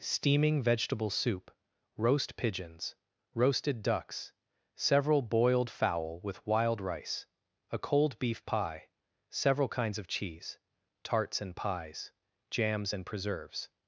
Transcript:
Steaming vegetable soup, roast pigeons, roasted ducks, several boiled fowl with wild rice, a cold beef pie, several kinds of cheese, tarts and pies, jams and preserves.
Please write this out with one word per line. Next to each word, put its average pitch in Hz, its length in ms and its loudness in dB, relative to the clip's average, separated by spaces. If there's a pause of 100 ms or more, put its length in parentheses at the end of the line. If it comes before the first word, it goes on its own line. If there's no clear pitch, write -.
Steaming 147 600 2
vegetable 113 480 2
soup, - 400 -2 (440)
roast 123 400 2
pigeons, 85 600 -6 (400)
roasted 123 480 2
ducks, - 500 -2 (400)
several 143 480 2
boiled 120 480 4
fowl 85 540 -2
with 101 200 -6
wild 110 380 2
rice, 87 460 -6 (420)
a 117 80 -4
cold 147 400 2
beef 117 300 -2
pie, 87 400 -2 (420)
several 135 380 2
kinds 110 320 -2
of 101 80 -10
cheese, - 500 -6 (460)
tarts - 360 0
and 95 160 -6
pies, 85 580 -6 (360)
jams 107 460 0
and 95 120 -6
preserves. 95 640 -6 (180)